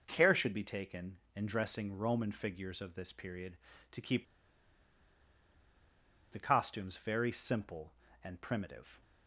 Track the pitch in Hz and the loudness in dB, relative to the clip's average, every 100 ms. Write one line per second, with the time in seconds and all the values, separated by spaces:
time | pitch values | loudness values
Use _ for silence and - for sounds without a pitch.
0 | - - 175 185 - 104 98 104 98 90 | -6 6 8 8 4 0 -4 -4 -4 -6
1 | 90 95 _ 101 104 110 107 - 104 95 | -8 -10 _ -4 0 2 2 0 -4 0
2 | 110 120 107 101 107 90 95 90 98 87 | 2 2 0 -2 -6 -4 -8 -6 -8 -8
3 | 90 - 95 90 90 87 - - - - | -10 -10 -10 -8 -10 -12 -20 -20 -12 -12
4 | - 123 - _ - _ - _ - _ | 0 0 0 _ -20 _ -20 _ -20 _
5 | - _ - - _ - - - - _ | -20 _ -20 -20 _ -20 -20 -20 -20 _
6 | _ - - - - 131 - 110 95 - | _ -20 -14 -10 4 4 4 -6 -6 -6
7 | - 110 120 - - 120 101 82 80 - | -2 2 2 0 0 0 -2 -10 -12 -18
8 | - - 95 90 - 113 92 57 - - | -20 -14 -10 -10 -2 -2 -2 -10 -16 -20
9 | _ - | _ -20